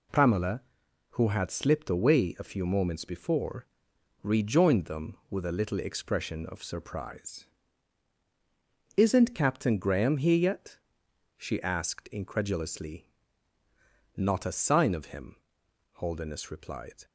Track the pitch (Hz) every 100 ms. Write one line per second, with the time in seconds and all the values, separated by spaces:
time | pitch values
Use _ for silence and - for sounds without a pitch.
0 | _ - 135 98 90 120 _ _ _ _
1 | _ - 113 104 92 - 131 151 - 90
2 | 113 156 87 - - 101 90 98 90 82
3 | - 87 - 160 - 120 - _ _ _
4 | _ _ 104 110 104 139 180 113 80 78
5 | 80 - _ 95 87 90 107 98 95 -
6 | - 95 - 80 80 - - 87 - 78
7 | 64 - - - - _ _ _ _ _
8 | _ _ _ _ _ _ _ _ _ -
9 | 220 254 240 - 139 - 135 104 95 95
10 | 120 147 160 170 180 196 - - _ _
11 | _ _ _ _ - 104 92 87 90 -
12 | - 104 92 - 101 87 80 - 78 78
13 | _ _ _ _ _ _ _ _ _ _
14 | _ - 95 95 92 - - 151 143 82
15 | - 71 62 - _ _ _ _ _ _
16 | 87 80 78 73 - - - 67 57 -
17 | -